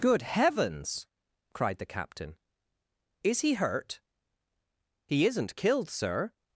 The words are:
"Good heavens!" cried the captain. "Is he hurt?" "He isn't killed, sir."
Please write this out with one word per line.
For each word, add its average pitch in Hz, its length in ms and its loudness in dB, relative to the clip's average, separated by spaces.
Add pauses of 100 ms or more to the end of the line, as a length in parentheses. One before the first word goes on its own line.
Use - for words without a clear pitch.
"Good 240 220 4
heavens!" 147 800 0 (480)
cried 101 240 -2
the - 80 -10
captain. 80 500 -10 (880)
"Is 233 180 2
he 302 120 2
hurt?" 131 480 -2 (1040)
"He 147 220 4
isn't 214 280 -2
killed, 233 360 0
sir." 107 420 -4 (220)